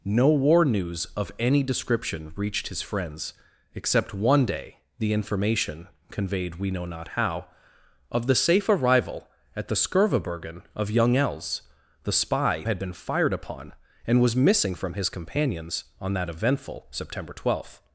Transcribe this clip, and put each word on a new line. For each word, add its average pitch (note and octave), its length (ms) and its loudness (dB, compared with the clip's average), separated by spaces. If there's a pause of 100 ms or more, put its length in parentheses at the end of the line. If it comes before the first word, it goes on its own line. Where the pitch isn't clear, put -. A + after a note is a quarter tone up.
No A#2 260 4
war D#3 360 6
news F2+ 400 0 (100)
of G2+ 220 -2
any C3+ 240 2
description A2+ 720 -2
reached G#2 340 -4
his F2+ 120 -6
friends, E2 540 -6 (400)
except - 400 0
one B2 320 4
day D2+ 320 -6 (180)
the G#2+ 160 0
information, G#2 760 -2 (200)
conveyed F2+ 460 -4
we G2 160 -2
know F2+ 140 -4
not E2 240 -10
how, F#2 380 -2 (640)
of A#2+ 140 -2
the C3 80 4
safe F3 340 4
arrival B2+ 600 2 (280)
at G#2+ 120 -6
the G#2+ 80 0
Skurvebergen F2 880 0 (100)
of G#2 160 -2
young A#2 260 4
Els, G2 460 -2 (420)
the G2+ 80 -2
spy A#2 540 0
had - 120 0
been F#2 160 -4
fired C#3+ 400 0
upon D2+ 400 -8 (320)
and B2 160 4
was A#2+ 160 4
missing B2+ 380 4
from F2 180 -4
his F#2 160 -4
companions E2+ 760 -4 (140)
on F#2+ 140 -2
that F2+ 160 -2
eventful A2 640 -2
September D#2+ 420 -8
twelfth. - 480 -4 (140)